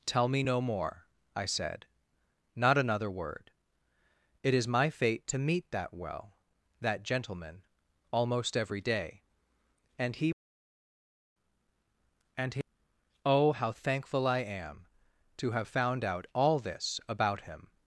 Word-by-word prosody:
"Tell 120 -1 +4
me 135 +2 +2
no 125 -2 +2
more," 115 -5 -3 0.3
I - - -2
said; - - -2 0.7
"not 125 +4 +6
another 110 -5 +2
word. 95 - -8 0.9
It 135 -1 +3
is 125 -3 +4
my 120 +4 +4
fate 115 -7 +1
to 135 - -1
meet 165 +6 0
that - - -4
well, 90 +2 -10 0.4
that - - 0
gentleman 95 -7 -4 0.5
almost 120 0 +1
every 100 -2 -1
day. - - -2 0.7
And 125 -2 -1
he, 155 +4 +2 2.1
and 130 -1 -2
he 140 - -3 0.6
oh, 140 +2 +7
how 115 -6 -1
thankful 135 +1 -1
I 125 0 +4
am 90 -7 -7 0.5
to 125 - -1
have 115 -2 -2
found 125 0 0
out 95 -3 -2
all 145 +4 +5
this - - -3
about - - +1
him!" - - -15
125 Hz, 130 wpm, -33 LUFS, 105-135 Hz, 2.1 s, oh